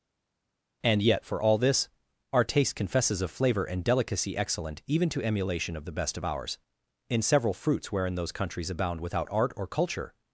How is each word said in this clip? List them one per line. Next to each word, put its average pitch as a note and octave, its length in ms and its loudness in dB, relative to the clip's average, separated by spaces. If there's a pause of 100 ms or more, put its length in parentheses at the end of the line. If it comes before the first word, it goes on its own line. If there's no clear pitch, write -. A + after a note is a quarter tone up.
(840)
And G#2+ 180 4
yet G#2+ 220 4
for F#2 180 -4
all A2 180 6
this, C3 300 2 (440)
our B2 120 4
taste - 320 2
confesses G#2 460 0
of F2+ 80 0
flavor A#2 340 0
and F2+ 200 -4
delicacy A#2 540 0
excellent D#2+ 480 -4
even D#3+ 240 0
to - 140 -4
emulation F#2+ 520 0
of D2+ 80 -8
the E2 80 -8
best D#2+ 240 -4
of E2 80 -4
ours, C#2+ 340 -4 (520)
in A2+ 120 0
several A#2 320 2
fruits - 380 -2
wherein F#2 220 0
those E2+ 180 -2
countries F2+ 380 -4
abound F2 300 -2
without E2+ 320 -2
art A2 240 0
or G2 100 -6
culture. - 480 -4 (200)